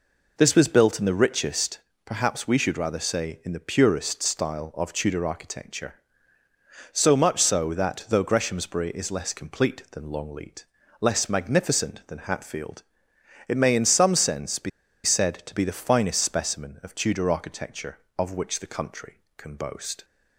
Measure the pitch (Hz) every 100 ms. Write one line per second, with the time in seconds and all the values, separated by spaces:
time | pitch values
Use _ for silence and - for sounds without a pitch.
0 | _ _ _ - 151 180 151 127 113 -
1 | 101 90 120 - 76 - - - _ _
2 | - 107 120 - - 127 - 85 80 80
3 | - 90 80 80 90 85 - - 127 76
4 | - - - - 78 78 78 78 85 -
5 | 104 90 85 78 - - - - - -
6 | _ _ _ _ _ _ _ - - -
7 | 156 135 170 - - 92 80 85 92 -
8 | - 107 90 110 - 90 - 87 85 -
9 | 92 92 87 - 76 - 131 - - -
10 | 76 76 76 73 82 - _ _ _ _
11 | 113 110 - 98 87 156 - - 76 -
12 | - - - 92 - 78 76 - _ _
13 | _ _ _ - - 127 131 120 113 -
14 | 185 180 - 73 71 - 98 _ _ _
15 | - - 92 80 - - 92 - - 123
16 | 98 - - 82 76 - 71 73 95 -
17 | 110 95 90 80 78 - - - 69 -
18 | _ - 92 92 - - - - 71 -
19 | - _ _ - 76 73 71 - - -
20 | _ _ _